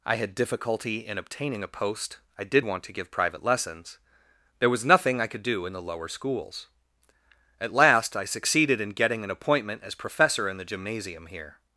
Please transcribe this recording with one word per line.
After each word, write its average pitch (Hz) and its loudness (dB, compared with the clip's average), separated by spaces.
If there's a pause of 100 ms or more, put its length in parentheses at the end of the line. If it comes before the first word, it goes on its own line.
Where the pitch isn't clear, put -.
I 113 2
had 104 -4
difficulty 113 -2
in 104 -6
obtaining 113 -6
a 92 -6
post; - -4 (200)
I 104 -8
did 127 4
want 95 -4
to - -16
give 92 -8
private 87 -2
lessons; 85 -2 (640)
there 123 6
was 120 0
nothing 139 6
I 113 -2
could 110 -12
do 104 -2
in 92 -6
the 90 -8
lower 82 -8
schools. - -6 (960)
At 113 -6
last 127 6
I 98 -2
succeeded 135 2
in 104 -4
getting 113 0
an 98 -6
appointment 110 -2
as 98 -12
professor - 0
in 95 -6
the 92 -8
gymnasium 95 -8
here. 82 -14 (200)